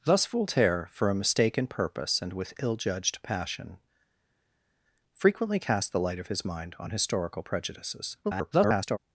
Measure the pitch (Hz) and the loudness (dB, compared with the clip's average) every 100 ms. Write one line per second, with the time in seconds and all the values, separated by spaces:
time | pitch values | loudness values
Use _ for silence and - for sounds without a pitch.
0 | - 190 - 240 208 - 104 87 85 - | 6 4 4 -2 0 4 4 4 -4 0
1 | 104 98 98 - 113 131 127 - 85 - | 2 2 2 4 4 2 -2 -2 -2 -2
2 | 73 - 90 92 95 - 127 113 104 92 | -2 -2 -2 -6 -6 -4 -4 -2 -2 -2
3 | - - - 95 85 - 82 90 _ _ | -4 -4 -4 -4 -4 -8 -10 -16 _ _
4 | _ _ _ _ _ _ _ _ _ _ | _ _ _ _ _ _ _ _ _ _
5 | _ _ 190 - 220 208 - 104 - 92 | _ _ 4 4 -2 -2 2 0 2 0
6 | 90 90 - 98 95 82 85 - - 110 | 0 -2 -6 -6 -4 -6 -8 -10 -8 -4
7 | - 101 85 - - 90 - - - - | -2 0 -2 -6 -6 -6 -6 -10 -12 -10
8 | - - 208 196 - 165 - 104 - 110 | -12 -6 -4 -4 0 2 4 2 0 -4
9 | _ | _